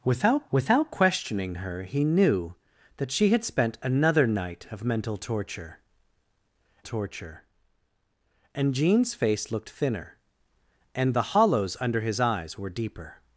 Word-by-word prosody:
Without 210 - +2
without 245 - +3
questioning 110 - +1
her 90 0 -7
he 140 +10 -1
knew 125 - +3 0.4
that 140 -2 -5
she 205 +8 +4
had 235 -1 +3
spent 115 - -1
another 145 +2 +4
night 90 -6 -4
of 110 +1 -10
mental 110 -3 -2
torture 105 0 -7 1.0
torture. 105 -4 -8 1.1
And 140 -1 0
Jean's 215 - +3
face 105 - -1
looked 110 - -5
thinner, - - -4 0.8
and 130 0 +1
the 125 - +1
hollows 110 - +4
under 120 -2 0
his 110 +1 -3
eyes 110 -10 -1
were 100 -1 -7
deeper. 110 +3 -8
120 Hz, 130 wpm, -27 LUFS, 105-160 Hz, 1.1 s, she